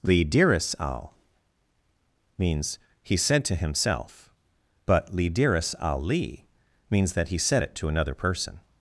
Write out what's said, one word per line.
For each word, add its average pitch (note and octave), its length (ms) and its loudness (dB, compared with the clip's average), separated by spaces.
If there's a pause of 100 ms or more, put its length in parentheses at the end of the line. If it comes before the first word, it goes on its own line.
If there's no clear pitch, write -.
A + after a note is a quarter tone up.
"Li F2+ 220 6
diris A#2+ 540 2
al"... C2+ 340 -6 (1300)
means E2 400 -2 (220)
"He - 160 0
said - 260 2
to - 100 -2
himself," D2+ 760 -4 (560)
but F#2 280 2
"Li F2 140 0
diris F#2 500 0
al C#2+ 240 -2
li" F#2+ 440 -6 (440)
means G2 220 2
that E2 160 -2
he F2+ 100 -4
said - 260 0
it - 120 -6
to - 160 -6
another D#2 240 0
person. - 460 -6 (220)